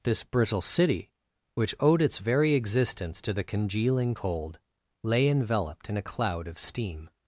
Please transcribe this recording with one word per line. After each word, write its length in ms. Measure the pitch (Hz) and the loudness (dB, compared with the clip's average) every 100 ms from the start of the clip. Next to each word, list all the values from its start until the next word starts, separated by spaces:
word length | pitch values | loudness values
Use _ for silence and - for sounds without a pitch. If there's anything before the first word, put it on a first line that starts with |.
This 200 | - 113 | 0 -2
brittle 380 | - 123 110 101 | 0 0 2 2
city 500 | - - 170 120 - _ _ _ _ | 2 2 2 0 -4 _ _ _ _
which 220 | - 110 - | -2 -2 2
owed 220 | 147 165 | 4 4
its 180 | 156 - | 2 0
very 340 | 101 131 156 | 0 2 4
existence 680 | 143 107 117 123 - 87 - | 2 2 0 0 -2 -8 -6
to 120 | - | -4
the 100 | 101 | -4
congealing 720 | 95 104 104 104 120 131 123 | -2 -2 0 0 0 2 0
cold, 460 | 113 95 82 80 82 _ _ _ _ | -2 -2 -2 -6 -12 _ _ _ _
lay 260 | 110 117 139 | 0 2 4
enveloped 600 | 143 113 110 80 78 - | 2 2 0 -2 -8 -6
in 80 | 104 | -6
a 60 | |
cloud 440 | - - 113 85 82 | -4 -4 -2 -2 -6
of 120 | 82 | -6
steam. 500 | - - 107 80 80 _ | -6 -4 -6 -8 -14 _